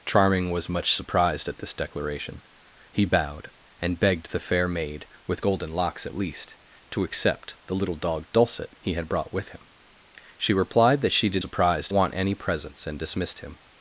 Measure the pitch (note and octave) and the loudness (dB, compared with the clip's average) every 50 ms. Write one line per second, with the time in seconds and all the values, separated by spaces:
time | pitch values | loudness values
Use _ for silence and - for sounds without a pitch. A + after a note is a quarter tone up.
0 | _ - - G#2 G2 F#2+ F#2+ F#2 F2+ F2+ F2 F2 E2+ - F2 F2 D#2+ - - - | _ 4 6 6 6 6 4 2 0 0 -2 -2 -2 -2 -4 -2 0 2 0 0
1 | D#2 - - F2+ F2 E2+ D#2 D2+ - - C#2+ - - - - - D#2 - - D2 | 0 0 2 2 4 4 2 -2 -4 -6 -6 -6 -6 -6 -4 -4 -4 -6 -4 -6
2 | D2 D2 D2 C#2+ - - - D#2+ - - - - - - - - - - - - | -4 -4 -4 -6 -8 -10 -12 -14 -18 -20 -20 -20 -20 -20 -20 -20 -20 -6 0 0
3 | G2+ F2+ F#2 F2 D#2 C#2+ D2 D2+ - - - - - - - - - F2 F2+ E2 | 2 4 2 0 0 -2 -8 -14 -16 -18 -20 -20 -20 -20 -10 -4 -2 -2 0 2
4 | G#2 G2 F#2 E2 - - - F2 - - F#2 F2+ F2+ F2+ F2 E2+ D#2+ D2 D2+ D2 | 2 2 2 0 -4 -6 -6 -6 -2 0 0 2 2 0 -2 -4 -4 -4 -6 -10
5 | - - - - - - F2+ - - G2 G2 F2 F2 D#2 D#2+ F2 F2+ E2+ - - | -12 -16 -20 -14 -4 -4 -4 0 0 0 0 0 -4 -4 -2 -2 -2 -2 -2 -6
6 | - - - E2+ G2+ E2 D2 - - - - - - - - - - - - A2 | -8 -6 -4 -4 -4 -4 -4 -6 -8 -8 -10 -20 -20 -20 -20 -20 -16 -6 -2 -2
7 | F#2 - - - - G2+ D#2 - - - - - - - F#2 F#2+ G2+ F#2 E2+ D#2 | -2 0 0 2 2 2 2 0 -8 -16 -16 -16 -8 -4 -2 -2 -2 -2 -2 -2
8 | F#2 E2+ E2 - E2 - - A2+ A#2 - - - D#2+ - - - - G2 E2 E2+ | -2 -2 -2 -2 -6 2 4 4 4 4 2 -4 -4 -10 -14 -6 -4 -4 -2 -2
9 | E2 D#2 F#2+ E2 D2+ - - F#2 - - - - - - - - - - - - | -2 -2 -2 -2 -2 -2 -6 -6 -6 -6 -14 -20 -20 -20 -20 -20 -20 -20 -20 -20
10 | - - - - - - - - - - G#2 F#2+ F#2 - - A#2 A2+ A#2+ C#3 C#3+ | -20 -20 -20 -20 -20 -20 -8 -4 0 2 2 2 0 2 4 6 6 6 6 4
11 | B2+ G2 - - - G#2+ F#2 F#2+ E2+ - - - F2+ F2 F2 D#2 - - G2 G2 | 2 2 2 2 2 2 0 0 -2 -2 0 2 2 2 2 0 -2 0 2 2
12 | F#2+ E2 - F#2 F#2+ G2 G2 - - - F2 D2+ D2 D2+ - - - D#2 D2+ C#2+ | 2 2 0 -2 0 0 -2 -2 -2 -2 -2 -2 -4 -10 -10 -8 -6 -6 -6 -4
13 | D#2+ - - G2 F2 - - - - C#2+ - - - - - - | -4 -2 -2 -2 0 -2 -2 -4 -6 -14 -16 -18 -20 -20 -20 -20